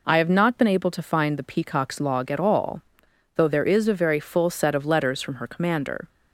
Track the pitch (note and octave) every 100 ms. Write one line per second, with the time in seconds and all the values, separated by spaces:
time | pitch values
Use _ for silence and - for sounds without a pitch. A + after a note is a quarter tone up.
0 | - D#3+ E3 F#3 A3+ B3 A3+ F#3+ F3+ E3+
1 | - D#3+ D3+ C#3+ C3 - - D3+ C3 -
2 | C#3+ B2+ B2+ C#3+ F#3+ D#3 - - _ _
3 | _ _ _ - D#3+ D3 D3 G#3 A3 F#3
4 | E3+ D3+ - F3 E3+ - D3+ C#3+ D3 D#3+
5 | C3+ B2+ - B2+ A#2 - F3 E3 C3+ -
6 | - _ _